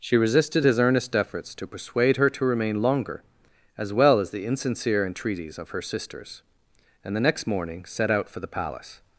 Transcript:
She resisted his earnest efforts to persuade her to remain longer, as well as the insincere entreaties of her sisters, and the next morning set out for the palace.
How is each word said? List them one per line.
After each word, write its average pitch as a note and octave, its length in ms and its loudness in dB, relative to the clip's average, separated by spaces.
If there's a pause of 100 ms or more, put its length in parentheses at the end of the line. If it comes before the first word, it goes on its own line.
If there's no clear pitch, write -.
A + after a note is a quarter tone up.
She - 140 2
resisted C#3 480 2
his A#2+ 160 4
earnest B2 340 2
efforts G2 400 -4
to F#2 140 -12
persuade B2 480 0
her C3+ 140 4
to - 160 -4
remain A2 360 0
longer, B2+ 400 0 (560)
as G#2 140 -6
well B2 280 6
as F#2 100 -2
the G2+ 160 -6
insincere A#2 600 0
entreaties F2+ 520 -6
of E2+ 120 -12
her F#2 120 -6
sisters, - 600 -10 (640)
and G2+ 100 -6
the G#2+ 60 0
next D3+ 260 2
morning F2 380 -4
set A2 260 -4
out G#2 200 0
for - 100 -12
the F2+ 80 -8
palace. - 540 -8 (160)